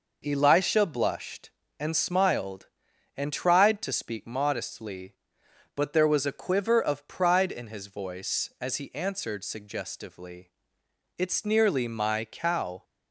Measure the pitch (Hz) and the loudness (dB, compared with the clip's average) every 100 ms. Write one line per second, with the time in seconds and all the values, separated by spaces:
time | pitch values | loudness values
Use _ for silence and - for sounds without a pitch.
0 | _ _ 147 143 143 170 185 214 196 127 | _ _ -4 4 6 6 4 2 2 2
1 | 104 87 - - - _ _ _ 156 156 | 0 0 -10 -16 -20 _ _ _ -4 -2
2 | - 180 190 123 98 95 - _ _ _ | 0 2 2 2 -2 -8 -14 _ _ _
3 | _ - 143 - 180 175 208 208 - - | _ -6 -4 0 4 6 6 4 -4 -6
4 | - 110 113 127 147 131 - - 110 95 | -4 -8 -4 0 0 0 -6 -8 -8 -8
5 | 95 _ _ _ _ _ _ - 143 160 | -10 _ _ _ _ _ _ -4 2 4
6 | 156 151 143 - - 190 196 233 - 143 | 6 4 2 -4 0 0 4 2 2 -4
7 | - - 180 180 190 - 117 107 98 104 | -6 0 2 4 2 -4 -8 -10 -8 -6
8 | 95 90 95 - - _ 127 - 143 135 | -6 -6 -6 -4 -6 _ -6 -6 -8 -6
9 | 185 190 113 104 - 110 104 104 95 - | -6 -4 -6 -6 -6 -10 -8 -8 -8 -10
10 | 98 - 90 90 90 _ _ _ _ _ | -12 -12 -12 -12 -16 _ _ _ _ _
11 | _ - 180 - 208 220 220 143 117 113 | _ -6 -4 -4 0 2 4 2 -2 0
12 | 107 107 113 - 170 170 92 92 _ _ | 0 0 -4 -4 -2 0 -4 -8 _ _
13 | _ | _